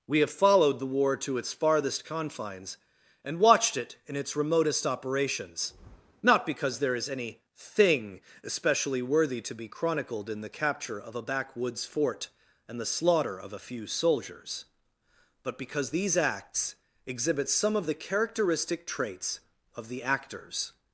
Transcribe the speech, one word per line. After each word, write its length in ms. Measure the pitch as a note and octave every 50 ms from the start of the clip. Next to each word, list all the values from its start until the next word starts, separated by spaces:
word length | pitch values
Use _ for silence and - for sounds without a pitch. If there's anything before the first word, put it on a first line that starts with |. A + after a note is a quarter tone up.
| _
We 120 | - C#3+ D#3
have 120 | D3 B2+
followed 480 | - - F#3+ G3 G3+ F#3+ D#3 C#3+ C3 A#2+
the 60 | C3+
war 300 | C3 C3 C#3 C#3 C#3 C#3
to 200 | C#3 - C#3+ C3
its 160 | A#2+ A2 - -
farthest 520 | _ D#3+ D#3 D#3 D3+ C#3 C3+ - - -
confines, 720 | - D3+ D#3+ D#3 D3 - - A2 G#2 F#2+ F#2 F#2+ F#2+ - _ _ _ _ _ _ _ _ _ -
and 160 | C3+ D#3+ E3+
watched 380 | G3+ A3+ A3+ - - - -
it 200 | C3+ A#2 - - _ _
in 80 | - C#3
its 200 | C#3 C#3 - -
remotest 500 | D3 D3+ D3+ E3 E3 D#3 D3+ C#3 - -
operations; 880 | D3 B2+ B2 - C3 C3 C#3 C#3+ C3 - - G2+ F2+ E2+ - - - - - - - - - _ _ _ _ -
not 220 | A#3+ A#3 - -
because 340 | E3+ C#3+ - D3+ C3+ A#2+ A2+
there 160 | C#3+ C3 B2
is 120 | A#2+ A2+
any 360 | C#3 C#3 B2+ A#2+ A2+ G#2+ _ _ _ _
thing 680 | - - - - - G#3 F#3 D#3 B2 A2 G2+ F#2 F#2+ _ - - - -
especially 600 | - - - - E3 C#3 - - C#3+ C3+ B2+ B2
worthy 380 | B2 C#3+ D#3+ D#3+ C#3 B2+ A#2
to 120 | G#2 - A#2
be 140 | A2+ A#2
chronicled 600 | G#2+ - - E3 E3 D#3+ D3+ B2 - A#2+ G#2 G2+
in 140 | G#2+ G#2+ G#2+
the 80 | G#2+ G#2
capture 500 | - - D3+ D3 C#3 - - - A2 G2+
of 160 | - A#2 A2
a 60 | A#2+
backwoods 680 | A2+ C3 C3+ C3+ B2+ - - A#2 B2+ B2 A#2+ - -
fort, 440 | - - D#3 D3 B2+ G#2+ - - - _ _ _ _ _ _ _ -
and 120 | A#2+ A#2+
the 60 | A2+
slaughter 540 | - - - D#3+ F3 E3+ D#3+ C#3 A2+ F#2+ F2+
of 120 | F#2+ G2
a 140 | G#2 F#2+ -
few 220 | - B2 A#2 G#2+ F#2+
soldiers, 760 | - - - E3+ D#3 A#2+ - - - - - - - - - _ _ _ _ _ _ _ _ _ _ _ _ _ _ _
but 160 | _ C3 B2 -
because 320 | C3+ - - D3+ C3+ A#2+
these 260 | C#3 F3 G3+ G3 D3+
acts 600 | F3 D#3 C3+ G#2+ G2 - _ - - - - - _ _ _ _ _ _
exhibit 420 | - B2+ A#2 A#2+ D#3+ D#3+ C#3 C3+ -
some 260 | - - - G#3+ G#3+
of 140 | G#3+ F3
the 80 | D3+ D3+
characteristic 880 | - - - F#3+ G#3 A3+ A3 A3+ A3+ G#3+ F3 E3 D3 - - E3+ E3 _
traits 540 | - - - C3 G#2+ F#2 - - - - - _ _ _ _ _ _ _
of 100 | - A2+
the 160 | A2+ B2 C3
actors. 720 | B2+ C3 C#3 C3 - - G#2+ F2+ - F2 - - - - _ _ _ _